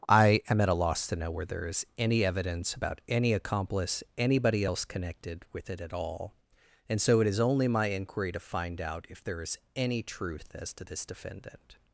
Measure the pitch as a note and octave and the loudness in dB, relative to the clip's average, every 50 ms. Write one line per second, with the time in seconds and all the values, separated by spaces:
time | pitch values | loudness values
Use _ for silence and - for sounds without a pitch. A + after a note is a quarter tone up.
0 | - - G#2 G#2+ G#2+ G#2 G#2+ G#2+ - - A#2 G#2+ G#2 F#2 F2 E2+ F2 E2 D#2+ - | 4 6 8 8 10 8 6 4 4 2 4 4 4 4 4 2 2 0 0 -2
1 | - - G2+ E2+ E2 E2 E2 E2 E2 F2+ F#2 E2+ F2 E2+ E2 - - _ _ - | -2 -4 -4 -4 -4 -4 -4 -6 -6 -6 -6 -6 -6 -6 -6 -6 -8 _ _ -2
2 | A#2 A2+ A#2 A2+ G#2 F#2 F2+ F#2+ F2 F2+ E2+ E2+ F2+ - - - - E2 F2+ - | 0 2 2 4 2 2 0 0 -2 -2 -4 -4 -4 -6 -4 -4 -4 -4 -4 -8
3 | _ - A#2 A#2+ A#2+ A#2+ A2 F#2+ - - A2 G2+ F#2+ - G2+ G2 F2+ - - - | _ -2 0 2 2 2 2 0 0 0 -2 -2 0 0 -2 -2 -2 -2 -4 -6
4 | - _ _ - A#2+ B2+ C3+ C3+ A#2+ A2+ A2 G#2 G2 F#2 F2+ - - - - G2 | -8 _ _ -2 2 2 4 4 4 2 2 2 0 0 -2 -4 -6 -6 -6 -6
5 | F2+ F2 D#2+ _ - E2+ E2+ F2 - _ - F2 - - F#2 E2+ E2+ E2 F2 F2 | -6 -6 -8 _ -10 -10 -10 -10 -12 _ -12 -12 -8 -8 -10 -10 -8 -8 -6 -6
6 | E2 E2 E2 F2 F2+ G2+ - _ _ _ _ _ _ _ _ _ _ - A2+ G#2 | -4 -6 -6 -8 -10 -12 -12 _ _ _ _ _ _ _ _ _ _ -4 -2 0
7 | - - A#2 A2+ A2 G#2 G2 A2 A#2 B2 C#3 C3+ C3 B2 A#2 A2 G#2+ G#2 G2 F#2+ | 4 6 6 6 6 4 4 4 2 4 4 4 2 2 2 2 2 0 0 -2
8 | F#2+ - - A2 G2 F2+ F2+ F#2+ - - - F#2 F2 F2 F2 E2 E2 D#2+ D#2+ E2 | -6 -6 -4 -4 -4 -4 -4 -6 -8 -4 -4 -4 -4 -4 -6 -6 -6 -6 -6 -8
9 | - - F2+ - _ G#2+ F2+ E2+ E2 - - - _ _ _ C3+ B2+ B2 B2 A#2 | -10 -14 -18 -12 _ -8 -6 -6 -6 -8 -8 -10 _ _ _ -4 -2 -2 -2 -4
10 | - - - - G2 F2+ D#2 D2+ - - - - E2 - - - - - E2+ - | -4 -8 -8 -6 -6 -6 -6 -8 -10 -12 -12 -10 -10 -10 -10 -12 -12 -10 -10 -10
11 | - - F2+ - - F#2 F#2+ F#2+ - G#2 - - _ _ - _ _ _ | -10 -10 -12 -12 -10 -12 -12 -12 -14 -16 -16 -18 _ _ -20 _ _ _